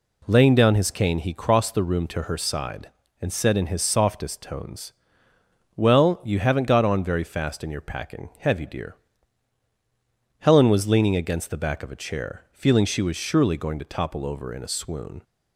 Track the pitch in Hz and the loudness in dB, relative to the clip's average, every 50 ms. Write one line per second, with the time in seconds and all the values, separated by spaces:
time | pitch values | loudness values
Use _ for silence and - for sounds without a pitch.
0 | _ _ _ _ - - 101 120 135 135 127 120 117 110 104 104 95 - - - | _ _ _ _ -4 2 4 6 6 6 6 6 6 6 4 4 0 0 -2 0
1 | 104 87 82 82 80 92 82 - - - 113 113 - - - 110 92 85 90 87 | 0 0 0 -2 -4 -6 -8 -6 0 0 2 2 0 -2 -2 -2 -2 0 0 -2
2 | 85 80 - 87 80 - 85 80 - - - 76 69 60 52 50 - - _ _ | -2 -4 -6 -8 -6 -6 -6 -4 -4 -6 -6 -6 -8 -8 -10 -12 -16 -20 _ _
3 | _ _ _ _ - 95 - - - 113 104 101 90 76 98 85 - - - 117 | _ _ _ _ -8 -8 -6 0 0 2 2 2 0 -2 -2 -4 -2 0 2 2
4 | 107 101 - - 78 71 - _ - - - 69 - - - - - - _ _ | 2 0 -2 -4 -10 -12 -12 _ -14 -12 -12 -12 -12 -14 -14 -16 -18 -20 _ _
5 | _ _ _ _ _ _ _ _ _ _ _ _ _ _ _ - 110 113 120 135 | _ _ _ _ _ _ _ _ _ _ _ _ _ _ _ 0 4 6 6 6
6 | 151 175 175 - - 107 101 98 90 127 131 139 131 120 123 117 113 104 101 98 | 6 4 2 -2 -4 -4 -2 0 0 0 0 0 2 2 2 2 4 2 0 0
7 | 90 90 87 85 82 - - 85 78 73 - - - 80 76 71 - - - 65 | 0 -2 -2 -2 -4 -4 -6 -6 -6 -6 -6 -8 -10 -8 -8 -10 -10 -10 -10 -10
8 | 62 _ - - - - _ _ - 147 110 85 76 67 - 64 50 50 - _ | -10 _ -14 -16 -16 -16 _ _ -2 -2 -2 -2 -6 -10 -10 -12 -14 -14 -16 _
9 | _ _ _ _ _ _ _ _ _ _ _ _ _ _ _ _ _ _ _ _ | _ _ _ _ _ _ _ _ _ _ _ _ _ _ _ _ _ _ _ _
10 | _ _ _ _ _ _ _ _ - 147 160 151 131 117 104 98 98 107 110 110 | _ _ _ _ _ _ _ _ 2 6 6 8 8 6 4 2 2 2 4 4
11 | 110 101 95 87 82 - 85 85 - - - 76 80 76 73 - - 67 69 - | 4 4 2 0 0 -2 -4 -4 -4 -8 -8 -6 -4 -6 -4 -6 -8 -14 -12 -14
12 | - - - 76 58 - - - _ _ _ _ - 135 127 113 101 - - - | -10 -8 -8 -8 -8 -8 -12 -16 _ _ _ _ 0 2 4 4 2 2 0 -2
13 | 98 87 82 - - - - 160 143 98 82 73 - 78 78 73 - _ - - | -2 -2 -4 -4 -6 0 2 2 4 2 0 -2 -4 -6 -6 -6 -8 _ -6 -6
14 | 85 78 - 76 69 71 71 69 67 62 60 67 64 - - - - - 82 71 | -4 -4 -4 -8 -6 -6 -8 -8 -10 -12 -10 -10 -10 -8 -10 -10 -8 -8 -10 -10
15 | 58 50 50 - _ _ _ _ _ _ _ | -10 -12 -14 -16 _ _ _ _ _ _ _